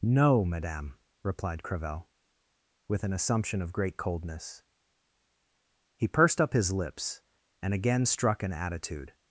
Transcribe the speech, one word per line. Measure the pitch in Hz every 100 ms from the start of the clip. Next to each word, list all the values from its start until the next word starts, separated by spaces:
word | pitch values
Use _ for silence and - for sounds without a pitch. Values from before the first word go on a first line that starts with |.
"No, | 110 131 147 127
madame," | 90 85 82 78 71 - _ _
replied | 98 90 92 80
Crevel, | - 90 78 78 - _ _ _ _ _ _ _ -
with | 104
an | 101
assumption | 95 - 113 104 101
of | 87
great | 92 95 -
coldness. | - 87 82 80 - - _ _ _ _ _ _ _ _ _ _ _ _ _
He | _ 110
pursed | - 165 -
up | 156
his | 127 92
lips, | 95 80 - - - _ _ _ _
and | 95
again | 101 117 127 123
struck | - 117 104
an | 95
attitude. | 80 87 85 - 78 65 _ _